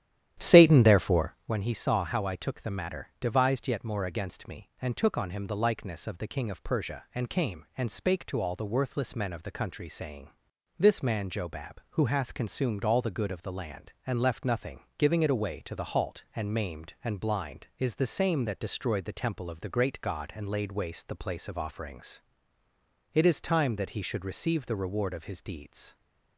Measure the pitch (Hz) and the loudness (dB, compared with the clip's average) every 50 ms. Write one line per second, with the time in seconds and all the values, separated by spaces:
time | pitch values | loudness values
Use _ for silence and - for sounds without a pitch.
0 | _ _ _ _ _ _ _ - - - - 175 165 151 156 135 110 110 104 92 | _ _ _ _ _ _ _ 2 6 12 12 12 12 12 10 10 10 10 10 8
1 | - - 92 82 78 - - _ _ - 113 104 95 117 113 - - 143 117 98 | 6 4 4 4 4 0 -6 _ _ -4 -4 -2 -2 -2 -2 -2 0 2 2 0
2 | 87 80 123 113 101 95 95 - - - - - - 110 98 95 85 85 - 71 | 0 0 -2 -2 -2 -2 -4 -4 -6 -6 -6 -6 -8 -6 -6 -4 -6 -6 -8 -10
3 | - _ _ _ - 120 110 131 127 131 135 131 - - 120 98 - 113 107 104 | -12 _ _ _ -4 0 2 4 4 4 0 -2 -2 -2 -2 -2 -2 -4 -2 -2
4 | 95 92 85 107 98 90 - - - - 78 - - _ _ _ - 127 120 - | -2 -2 -2 -4 -4 -4 -6 -10 -10 -12 -12 -12 -14 _ _ _ -4 -4 -2 0
5 | - 214 - - 101 90 87 104 101 92 107 101 113 117 113 - - 98 85 - | 0 0 0 0 -4 -4 -4 -6 -4 -4 -2 0 0 0 0 -2 -6 -8 -6 -6
6 | - 113 92 - 110 - - 135 123 107 95 - _ - 131 110 92 - 76 - | -6 -6 -6 -8 -8 -6 -4 -4 -4 -4 -6 -6 _ -2 -2 -2 -2 -6 -10 -12
7 | - _ _ 127 123 - - 190 160 113 87 76 - _ _ - 127 117 - - | -14 _ _ -6 -6 -2 -2 -2 -2 -2 -4 -10 -16 _ _ -4 -4 -2 -4 -2
8 | _ 185 190 180 - - - 117 98 87 90 - 110 101 107 131 139 - - 147 | _ 0 -2 -2 -4 -4 -2 -2 -2 -2 -2 -4 -4 0 0 0 0 0 -2 -4
9 | 127 - - 113 104 92 90 82 - 98 - - 117 92 - - 90 80 - - | -4 -2 -2 -4 -4 -4 -6 -8 -10 -10 -6 -6 -6 -6 -6 -10 -8 -8 -6 -6
10 | 82 76 73 71 67 - _ _ _ _ _ _ _ _ _ - 175 208 196 - | -6 -8 -10 -14 -16 -18 _ _ _ _ _ _ _ _ _ 4 4 4 4 4
11 | - 123 110 104 98 95 - 104 90 82 80 76 69 - - - _ _ - - | 0 0 0 0 -2 -4 -4 -4 -6 -6 -8 -10 -12 -12 -16 -20 _ _ 0 0
12 | 147 107 139 143 127 - - - 120 104 - - 139 123 107 101 101 107 113 127 | 2 2 2 -2 -2 -4 -4 -4 -4 -2 0 0 0 0 0 0 0 2 2 2
13 | - 113 90 - 107 95 92 82 - 98 92 95 87 78 71 - - - - _ | 2 0 -2 -2 -2 -2 -4 -6 -8 -8 -6 -6 -8 -10 -12 -16 -18 -20 -20 _
14 | _ - 127 120 123 131 120 - - 131 120 - - 80 67 - - _ _ - | _ -4 0 2 2 0 0 0 -2 -2 -2 -2 -4 -12 -12 -12 -20 _ _ 2
15 | 147 143 165 165 160 147 135 107 107 90 76 73 - - 107 95 92 - - 135 | 2 2 4 4 2 2 2 0 0 -4 -4 -8 -8 -8 -6 -6 -6 -2 0 -2
16 | 101 - - - - _ _ 117 104 104 107 113 107 92 80 78 80 - - _ | -2 -2 -6 -16 -20 _ _ -4 -4 -2 -2 -2 -2 -2 -6 -8 -12 -14 -16 _
17 | - 120 107 92 - 110 107 98 82 76 71 - - _ _ _ 131 123 - - | -6 -6 -4 -2 -2 -2 -2 -2 -4 -8 -12 -14 -18 _ _ _ -4 -4 0 -2
18 | 139 117 - - 190 190 170 143 120 110 98 _ - 107 - - - 127 110 98 | -2 -2 0 0 0 2 2 0 0 -2 -4 _ -6 -6 -6 -2 -2 0 0 0
19 | 85 - 95 - - 117 101 - 92 87 82 82 - 98 - 120 123 139 - - | -2 -4 -6 -4 -4 -4 -4 -4 -8 -8 -8 -8 -8 -4 0 0 0 0 -2 -4
20 | - 104 85 76 73 - - 113 104 98 104 104 104 95 98 101 92 82 85 - | -4 -4 -4 -4 -6 -10 -8 -8 -6 -4 -2 -2 -4 -2 -2 -4 -4 -4 -6 -8
21 | - - 107 - - 101 90 82 - - 85 87 78 78 - - 80 71 67 60 | -8 -8 -10 -6 -4 -6 -4 -4 -6 -6 -4 -6 -6 -6 -6 -10 -10 -10 -10 -10
22 | - - - - _ _ _ _ _ _ _ _ _ _ _ _ _ _ _ _ | -10 -10 -10 -12 _ _ _ _ _ _ _ _ _ _ _ _ _ _ _ _
23 | _ _ _ 156 160 180 156 - - - 170 165 147 131 110 98 98 - - 110 | _ _ _ 4 4 6 4 4 0 0 2 2 2 2 0 -2 -4 -4 -4 -6
24 | 92 - - 98 90 95 92 - - 165 165 156 127 - 113 98 95 92 98 107 | -4 -4 -4 -4 -4 -4 -4 0 0 0 0 -2 -2 -4 -4 -2 -2 -2 -2 -2
25 | 101 92 85 85 - - 98 - _ - 90 73 71 - - - - - - _ | -2 -2 -4 -6 -8 -8 -10 -8 _ -8 -8 -8 -10 -10 -8 -8 -8 -8 -10 _
26 | _ _ _ _ _ _ _ | _ _ _ _ _ _ _